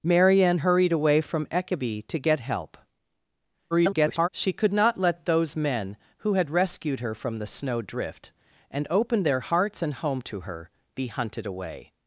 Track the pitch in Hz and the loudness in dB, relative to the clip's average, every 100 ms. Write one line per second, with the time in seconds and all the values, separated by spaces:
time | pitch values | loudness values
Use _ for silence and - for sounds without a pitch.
0 | 160 175 185 196 180 175 180 180 180 160 | 4 6 6 6 4 4 4 4 4 4
1 | 151 151 156 156 151 175 - 156 127 107 | 4 2 2 -4 -2 -4 -2 -4 -2 -4
2 | - 156 143 151 120 101 78 - _ _ | -6 -2 0 0 0 -4 -4 -16 _ _
3 | _ _ _ _ _ _ _ 170 170 147 | _ _ _ _ _ _ _ 2 2 2
4 | 151 - 170 - 196 175 214 202 220 226 | 0 2 -2 0 -4 0 0 2 2 2
5 | 185 170 - 165 165 156 151 123 95 101 | 0 0 0 0 0 -2 -2 -2 -4 -10
6 | _ _ 214 190 151 165 185 - 156 131 | _ _ -2 0 0 0 -2 -2 -4 -2
7 | 120 110 123 113 107 - 135 120 107 120 | -4 -4 -6 -4 -8 -6 -4 -4 -4 -6
8 | 87 - - _ _ _ _ 139 147 185 | -6 -8 -20 _ _ _ _ -6 -2 0
9 | 233 220 165 131 - 170 208 - 151 139 | 0 0 2 0 0 0 0 -4 -6 -4
10 | 156 131 - 101 87 85 - _ _ - | -4 -4 -6 -10 -8 -12 -14 _ _ -8
11 | 127 - 113 117 101 92 90 71 - _ | -8 -6 -6 -6 -8 -8 -8 -10 -16 _